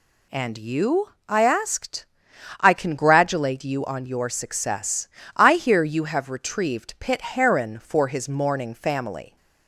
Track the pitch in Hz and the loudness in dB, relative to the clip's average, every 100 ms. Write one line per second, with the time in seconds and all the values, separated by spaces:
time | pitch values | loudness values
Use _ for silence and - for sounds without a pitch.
0 | _ _ _ 135 123 110 110 131 214 349 | _ _ _ -6 -6 -8 -6 -2 0 0
1 | 415 _ - 214 226 339 427 - - - | -2 _ -4 2 2 2 -2 -8 -8 -14
2 | - _ _ - - - 196 185 180 147 | -14 _ _ -20 -20 4 4 4 -2 2
3 | 151 156 175 160 139 131 139 135 135 135 | 6 8 6 0 -2 -4 -6 -4 -4 -8
4 | 127 123 120 - - - 123 101 - - | -6 -6 -4 -6 -8 -6 -4 -4 -4 -6
5 | - - - - 226 339 269 190 156 156 | -8 -20 -12 4 6 6 4 2 2 -2
6 | 156 156 131 131 - - 170 117 - - | -2 -4 -4 -10 -8 -4 -2 -4 -8 -10
7 | - 254 - - 254 165 110 110 - 156 | -6 -4 -4 0 2 2 -2 -10 -2 0
8 | 135 135 131 139 143 139 117 117 156 143 | 2 -2 -6 -2 -2 -2 -6 -4 -4 -2
9 | 117 80 53 _ _ _ | -4 -10 -14 _ _ _